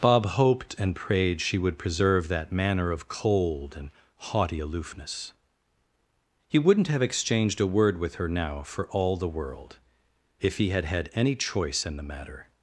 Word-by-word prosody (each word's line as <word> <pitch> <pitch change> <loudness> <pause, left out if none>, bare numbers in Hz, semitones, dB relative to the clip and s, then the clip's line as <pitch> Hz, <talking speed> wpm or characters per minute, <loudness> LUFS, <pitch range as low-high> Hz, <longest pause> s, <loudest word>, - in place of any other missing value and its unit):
Bob 120 -2 +6
hoped 130 +4 +2
and 95 -4 -1
prayed 90 -1 +1
she 100 +5 +1
would 90 -2 -1
preserve 95 -1 +2
that 80 -3 -3
manner 95 -2 +1
of 85 0 -6
cold 85 -9 -1
and 70 -1 -13 0.3
haughty 80 -2 -2
aloofness. 75 +2 -7 1.1
He - - +2
wouldn't 195 +5 +6
have 145 -4 +1
exchanged 110 -3 +1
a 100 - +4
word 100 -1 +3
with 85 0 -4
her 85 -3 -3
now 80 -4 -3
for - - -6
all 95 -1 0
the 90 0 -3
world, 80 -5 -9 0.6
if 95 -1 -1
he 105 -3 +2
had 95 -2 0
had 85 +1 -3
any 130 +5 +2
choice - - -1
in 75 - -7
the 70 - -10
matter. 70 -1 -13
95 Hz, 170 wpm, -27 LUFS, 80-105 Hz, 1.1 s, Bob